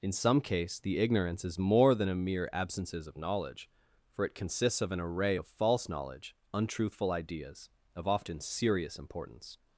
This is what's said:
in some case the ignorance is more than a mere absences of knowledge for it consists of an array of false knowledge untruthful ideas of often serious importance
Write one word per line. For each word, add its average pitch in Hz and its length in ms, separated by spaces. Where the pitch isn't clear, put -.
in 98 100
some 127 300
case 90 380
the 95 180
ignorance 95 480
is 87 140
more 117 360
than 101 140
a 92 60
mere 92 360
absences 87 560
of 76 100
knowledge 82 520
for - 160
it - 100
consists - 460
of 95 100
an 90 80
array 90 380
of 90 120
false 117 420
knowledge 69 460
untruthful 107 560
ideas 80 580
of 87 120
often 98 340
serious 95 580
importance - 600